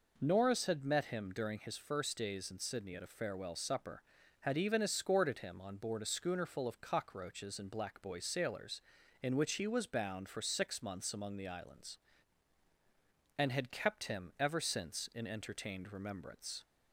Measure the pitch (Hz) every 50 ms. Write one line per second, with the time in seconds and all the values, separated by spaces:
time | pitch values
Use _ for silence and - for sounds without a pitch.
0 | _ _ _ - 135 143 185 214 240 254 240 - - - 175 143 135 139 147 147
1 | - - 131 110 104 92 92 - 110 107 107 104 - 117 - - - - 147 147
2 | 143 - - - 113 101 98 95 95 - 95 92 - - - 120 101 98 90 90
3 | 90 - - - 117 104 98 92 95 87 82 - - - 139 127 _ - - -
4 | _ _ - - - - _ _ - 143 139 156 190 208 220 220 214 190 - -
5 | - - 190 196 185 147 113 - - 92 87 92 92 98 101 101 117 113 113 107
6 | 107 - - - - 170 180 180 175 - - 147 131 117 - _ - - - 160
7 | - - - 95 90 95 - - 104 101 95 - 101 98 113 110 107 95 - -
8 | - 98 90 87 - - - 180 175 135 101 - - - - - _ - - -
9 | - - - _ - 127 127 139 156 - - - 196 214 233 247 208 - - 120
10 | 104 98 95 95 95 - - - - - - - 190 - - - - 101 92 95
11 | - - - 104 101 101 101 98 95 92 90 87 - - 69 69 - - - _
12 | _ _ _ _ _ _ _ _ _ _ _ _ _ _ _ _ _ _ _ _
13 | _ _ _ _ _ _ _ - 143 135 123 143 135 - - - - 214 - _
14 | - - 113 95 90 85 - - 139 147 160 165 - - - 113 87 73 - -
15 | - - - 120 117 - 107 107 - - 104 - - 107 98 95 90 98 101 95
16 | 98 104 101 90 73 - 53 _ - - - - - _ _ _ _ _